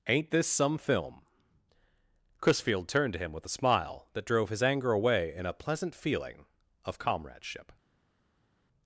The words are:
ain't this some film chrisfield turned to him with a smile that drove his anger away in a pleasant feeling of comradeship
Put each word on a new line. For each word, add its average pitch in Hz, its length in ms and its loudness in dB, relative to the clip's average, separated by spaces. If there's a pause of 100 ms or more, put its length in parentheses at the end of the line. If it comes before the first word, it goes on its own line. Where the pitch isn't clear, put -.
ain't 151 240 0
this 160 160 2
some 147 320 2
film - 480 -2 (1120)
chrisfield 107 460 2
turned 139 260 0
to 85 60 -6
him 85 120 -4
with 80 140 -10
a 95 100 -2
smile 101 580 0
that 107 120 -6
drove 113 240 2
his 110 140 -2
anger 131 300 2
away 101 380 2
in 90 140 -6
a 87 80 -2
pleasant 156 400 -6
feeling 73 540 -4 (380)
of - 120 -6
comradeship - 760 -6 (1160)